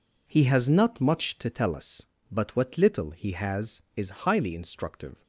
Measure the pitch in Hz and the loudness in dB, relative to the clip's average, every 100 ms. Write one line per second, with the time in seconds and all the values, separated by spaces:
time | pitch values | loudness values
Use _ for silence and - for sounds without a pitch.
0 | _ _ _ 156 131 135 123 165 233 - | _ _ _ 4 4 4 4 4 4 2
1 | 131 160 - - 117 - 110 71 - - | 0 0 -4 -6 -8 -2 -2 -2 -8 -10
2 | - _ _ 104 107 120 127 - 202 - | -14 _ _ -4 -2 -2 -2 2 2 2
3 | 78 78 104 85 101 98 110 - _ - | -8 -6 -8 -4 -4 -4 -6 -12 _ -8
4 | 95 - 180 214 104 85 90 - 80 _ | -8 -4 -2 0 -2 -6 -8 -6 -8 _
5 | 67 - | -16 -16